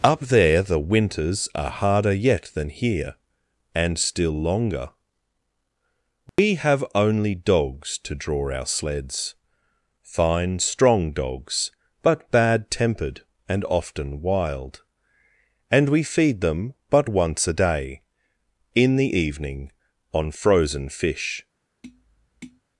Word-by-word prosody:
"Up 155 0 +5
there 120 - +5
the 90 -5 0
winters 100 +1 0
are - - -4
harder 100 0 +2
yet 110 +7 +1
than 75 -1 -4
here, 120 +7 -3 0.6
and 85 0 0
still 80 -3 0
longer. 95 +8 -2 1.4
We 200 +1 +3
have 145 -4 +2
only 105 -1 +2
dogs 70 -5 0
to 75 - -9
draw 70 -1 -4
our 65 -1 -6
sleds, 70 -3 -3 0.7
fine 85 +2 -1
strong 110 - +4
dogs, 65 -2 -3 0.3
but - - +1
bad 115 -2 +3
tempered 115 -3 -2 0.2
and 95 +1 -2
often 75 -4 -4
wild, 75 -9 -3 0.9
and 140 +3 +5
we 155 +2 +3
feed 150 - +1
them 95 - -2 0.2
but 145 -4 +4
once 90 -6 +1
a 85 - 0
day, 75 -7 -1 0.7
in 125 +2 +5
the 135 -7 +2
evening, 75 -3 -5 0.4
on 80 0 -1
frozen 75 -3 +2
fish... - - -3
90 Hz, 115 wpm, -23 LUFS, 75-115 Hz, 1.4 s, Up